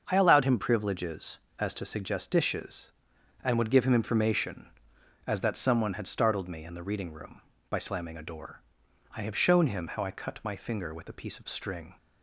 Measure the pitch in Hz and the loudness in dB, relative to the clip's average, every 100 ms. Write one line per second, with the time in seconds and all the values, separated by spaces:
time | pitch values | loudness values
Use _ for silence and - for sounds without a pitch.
0 | - 190 180 147 135 120 - 113 104 95 | 2 4 8 6 6 2 4 2 2 -2
1 | 85 82 - - _ - 101 - 107 107 | -4 -6 -10 -14 _ -4 -4 -2 -4 -4
2 | 98 98 - 175 - 85 - - - _ | -4 -4 2 2 2 -4 -8 -12 -14 _
3 | _ _ _ _ 131 117 110 131 131 120 | _ _ _ _ 0 0 6 4 6 2
4 | 110 113 107 107 - - - - _ _ | 4 2 4 0 -4 -10 -16 -20 _ _
5 | _ _ - 104 110 - - 120 107 98 | _ _ -4 0 0 2 4 4 2 -2
6 | 98 - 113 104 87 80 82 85 90 104 | -6 2 2 2 -4 -8 -8 -8 -4 -2
7 | 90 78 - - _ _ _ 95 - 95 | -4 -8 -14 -18 _ _ _ -4 -2 -4
8 | 85 80 80 80 71 - _ _ _ _ | -6 -10 -10 -10 -12 -16 _ _ _ _
9 | _ - 107 107 - 180 151 98 82 - | _ -8 -6 0 4 4 4 0 -6 -4
10 | 98 - - - 110 101 - 110 82 80 | -6 -4 -10 -8 -8 -8 -6 -4 -4 -8
11 | - - 110 - - - 104 90 80 - | -12 -10 -10 -8 -8 -8 -6 -8 -10 -20
12 | _ _ | _ _